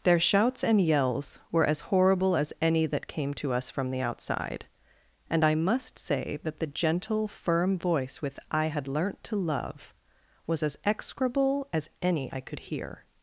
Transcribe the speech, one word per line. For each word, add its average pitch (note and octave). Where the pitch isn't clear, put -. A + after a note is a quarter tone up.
Their F3
shouts G#3+
and G#3+
yells C#3+
were E3
as D3+
horrible F#3
as D3
any E3
that D3
came C#3+
to C3
us B2
from C3
the C3
outside, -
and D#3+
I D#3
must F#3
say -
that D#3+
the D#3+
gentle, F3+
firm F3+
voice D#3+
with C#3
I D#3
had D3
learnt D3+
to -
love E3
was D#3+
as D3+
execrable C4+
as D#3
any E3
I C3
could C#3+
hear. -